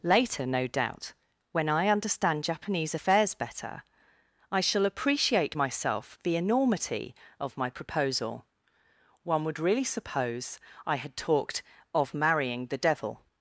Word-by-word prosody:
Later, 180 - +4
no 130 0 0
doubt, - - -3 0.4
when 160 -2 +1
I 160 +5 +3
understand 205 -7 +2
Japanese 165 0 -2
affairs 190 +5 +4
better, - - -8 0.7
I 190 - +2
shall 200 +2 +4
appreciate 215 - +2
myself 125 -7 -2
the 170 -1 +1
enormity 225 +3 +1 0.3
of - - -6
my 125 -1 -2
proposal: 135 -2 -2 0.8
one 160 -3 +1
would 160 -1 -4
really 205 +11 +2
suppose 125 - -3 0.2
I - - +1
had - - -10
talked - - 0 0.3
of 140 -1 +1
marrying 140 -5 +2
the 140 - -4
devil. 155 +3 0
160 Hz, 130 wpm, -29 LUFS, 140-200 Hz, 0.8 s, Later